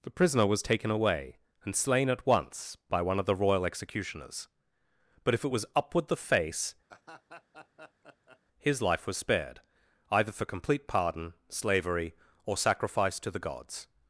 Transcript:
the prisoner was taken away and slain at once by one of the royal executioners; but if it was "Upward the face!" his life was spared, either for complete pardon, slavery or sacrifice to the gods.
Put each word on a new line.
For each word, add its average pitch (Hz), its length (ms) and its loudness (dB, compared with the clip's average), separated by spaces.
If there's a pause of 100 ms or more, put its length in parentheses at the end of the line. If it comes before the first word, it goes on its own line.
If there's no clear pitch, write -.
the - 80 -10
prisoner 135 340 4
was 101 160 2
taken 113 280 -2
away 95 480 0 (260)
and 98 120 -6
slain 131 340 2
at 123 160 -2
once - 500 0 (140)
by 90 120 2
one 92 180 0
of 92 80 0
the 101 80 4
royal 98 300 2
executioners; - 800 -8 (760)
but 120 120 4
if 117 100 -4
it 139 60 0
was 117 160 0 (100)
"Upward - 320 0
the - 80 0
face!" - 580 -2 (1900)
his 135 240 0
life 87 240 2
was 95 100 -4
spared, 76 440 -2 (500)
either 104 200 4
for - 140 -6
complete 143 420 -4
pardon, 85 460 -2 (160)
slavery 87 640 0 (320)
or 104 100 -2
sacrifice 101 640 0
to 104 120 -6
the 90 80 -6
gods. - 480 -10 (220)